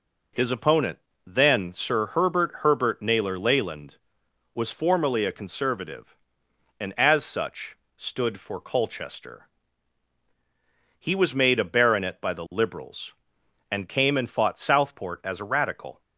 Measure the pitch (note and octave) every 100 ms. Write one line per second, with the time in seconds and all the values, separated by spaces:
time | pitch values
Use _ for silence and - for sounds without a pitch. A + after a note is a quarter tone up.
0 | _ _ _ - A#2+ B2 D3+ D#3+ G#2+ -
1 | _ _ - G2 D3 A#2+ F2+ F2+ - A#2
2 | G#2+ E3 F3+ F3 E3+ - D3+ C3+ B2 -
3 | G#2+ A2+ G2 F#2 G#2+ C3+ F#2+ D2+ D2 _
4 | _ _ _ _ _ A#2 A2+ - D#3+ F3+
5 | D3 A#2+ G2+ - G2 - C3+ A2 F#2 B1+
6 | A1 _ _ _ _ _ _ _ G2 G#2
7 | C3+ D#3 - - D2 - - - _ _
8 | - - F#2+ G2 - F#2+ - B2+ A2+ -
9 | C#2+ - B1+ A1 _ _ _ _ _ _
10 | _ _ _ _ _ _ _ _ _ _
11 | - F#3+ E3+ C3 C3 A#2+ F#2 A#2+ A#2+ G#2+
12 | F#2 - F#2+ E2+ E2+ G2 A2 E2+ B1+ -
13 | - _ _ _ _ _ _ G2+ F2+ -
14 | C3+ C#3 A#2 - G#2 - - C#3+ C#3+ -
15 | F#2 F2 F#2+ F2+ G#2 C3+ C3+ - C2+ -
16 | _